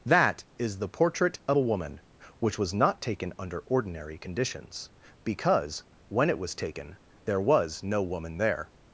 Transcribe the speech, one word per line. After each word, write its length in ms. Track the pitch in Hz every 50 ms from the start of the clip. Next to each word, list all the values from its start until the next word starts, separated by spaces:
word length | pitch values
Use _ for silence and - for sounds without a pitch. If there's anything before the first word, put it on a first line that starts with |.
| _
That 400 | 117 156 180 143 107 92 - - _ -
is 220 | - 120 110 98 95
the 100 | 104
portrait 540 | 92 - - 165 170 - - 180 175 - - _
of 100 | - 143
a 60 | 143
woman, 420 | 131 117 107 95 82 73 73 82 - _ - _ - - - -
which 200 | 117 110 - -
was 160 | 101 87 92
not 260 | 101 131 185 - -
taken 320 | - 123 104 - 95 90 - -
under 220 | 95 90 87 80
ordinary 580 | - - 127 131 113 95 85 78 78 78 80 80
conditions, 720 | - 90 87 107 127 - - 76 - - - - - - - - - - - - -
because, 600 | 117 104 - - 170 190 110 71 76 - - - - - - - -
when 200 | 101 113 143 175
it 100 | - 80
was 160 | 92 85 -
taken, 440 | - 98 82 76 78 73 76 95 - - - - - -
there 160 | - 101 95
was 420 | 98 117 151 131 87 80 80 -
no 200 | - 98 104 104
woman 340 | 98 87 90 85 82 82 80
there. 340 | 82 107 110 87 76 80 - - - - -